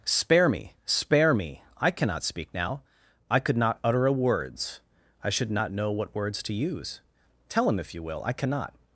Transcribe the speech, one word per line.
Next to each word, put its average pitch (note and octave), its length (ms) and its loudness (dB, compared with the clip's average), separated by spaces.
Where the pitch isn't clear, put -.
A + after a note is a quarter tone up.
Spare - 460 4
me C#2 260 -4
spare D#3 420 4
me, E2 300 -4
I D3+ 120 2
cannot G2 340 -2
speak - 300 -8
now. F#2 280 -2
I A2+ 100 4
could A#2+ 180 0
not A2+ 260 2
utter B2 220 2
a C3+ 60 4
words; A#2 680 -2
I G#2 60 0
should A2 200 -2
not G#2 220 -2
know G#2 200 -2
what G#2 220 -4
words G#2 300 -4
to G#2+ 100 -6
use. A2 480 -6
Tell A#3 200 2
him G#2 100 0
if - 140 -8
you E2+ 100 -8
will, D#2+ 220 -6
I B2+ 80 -2
cannot." C3 400 -4